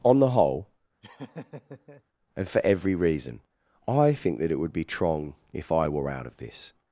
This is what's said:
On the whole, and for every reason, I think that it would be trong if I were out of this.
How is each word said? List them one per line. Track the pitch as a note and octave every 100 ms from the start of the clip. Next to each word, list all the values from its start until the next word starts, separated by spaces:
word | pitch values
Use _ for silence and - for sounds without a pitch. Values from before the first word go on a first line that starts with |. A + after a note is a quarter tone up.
On | A#2+ C3+
the | C3
whole, | B2+ D2+ C2+ G2 _ _ _ - - C#3 E3 - C#3+ _ C#3 - C#3+ _ _ _ -
and | F#2
for | -
every | - F#2+ F#2+
reason, | F2+ F2 D2+ C2 A#1 _ _ _ _ -
I | C3+ D3
think | D3 F#2+ C2+
that | E2
it | D2
would | D#2+
be | E2
trong | D#2+ - F2 D#2 D2 - _
if | - -
I | D#2+ D#2
were | D2 C#2
out | C2+ B1
of | _
this. | A#1 - - _ _